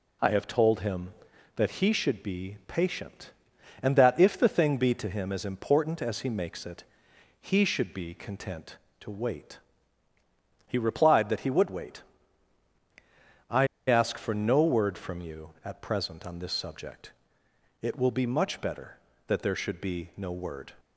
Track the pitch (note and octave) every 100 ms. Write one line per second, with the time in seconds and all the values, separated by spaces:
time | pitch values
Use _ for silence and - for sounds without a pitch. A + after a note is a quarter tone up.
0 | _ _ A#2 G2+ - - A2 A2 G2+ F#2
1 | F2+ - - _ _ - G#2 - G3 G#3+
2 | - A2+ G#2 F2+ F#2+ G#2 - - F3+ -
3 | D#2+ - - _ _ _ - - C3+ C3+
4 | B2+ C#3+ F#3+ - A#3 - D3+ C3+ B2+ A#2+
5 | G2+ G2+ F#2+ F#2+ G2+ F#2+ - D3 D#3 E3
6 | A#2+ A2 C3 G#2+ E2+ - - F2 - _
7 | _ _ _ _ - G3 G3+ - F#2+ F#2+
8 | E2+ E2+ - G2 - E2 - - _ _
9 | - G2+ A#2 D#2 - - _ _ _ _
10 | _ _ _ _ _ _ _ B2+ A2+ -
11 | D#3 C3 G#2 G#2+ C3+ C#3 G3 F#2 D2 -
12 | - _ _ _ _ _ _ _ _ _
13 | _ _ _ _ _ A#2 C3+ _ - A#2
14 | A2+ - - G#2+ G#2+ C#3 D#3+ A#2+ G#2 F2+
15 | - F2 E2+ D#2 D#2 - G2 - - G#2
16 | - E2 F2+ F2 F2+ G2 E2+ D2+ D2 -
17 | - _ _ _ _ _ _ _ A#2 -
18 | B2+ A#2 A#2+ C3+ F#3 - F#2 D2+ C2 -
19 | _ _ _ G2+ G#2 F#2 - F2 G2 F2
20 | E2+ - F#2+ F2+ F2 C#2 - - _